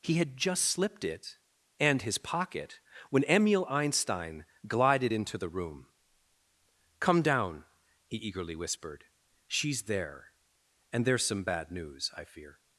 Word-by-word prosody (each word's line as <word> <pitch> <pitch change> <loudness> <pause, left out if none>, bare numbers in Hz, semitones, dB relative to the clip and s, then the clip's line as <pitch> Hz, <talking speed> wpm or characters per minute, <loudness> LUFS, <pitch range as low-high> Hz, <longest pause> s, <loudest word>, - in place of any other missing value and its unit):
He 165 - 0
had 165 -6 0
just 180 +6 +2
slipped 200 +3 +1
it 80 - -7 0.4
and 145 -3 +5
his 105 -4 -1
pocket 430 - -5 0.3
when 135 0 +4
Emil 200 +2 +5
Einstein 90 - 0 0.2
glided 125 0 +4
into 110 -2 -3
the - - -6
room. 80 -7 -9 1.1
"Come 175 -2 +5
down," 120 - +1 0.4
he 115 - -7
eagerly 95 -6 -7
whispered, 85 - -6 0.4
"She's 140 -7 0
there, 90 -10 -6 0.6
and 120 +1 0
there's 130 -1 +4
some 100 -5 -1
bad 85 -1 -4
news, 75 -6 -6
I - - -11
fear." 75 -1 -20
120 Hz, 135 wpm, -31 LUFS, -, 1.1 s, and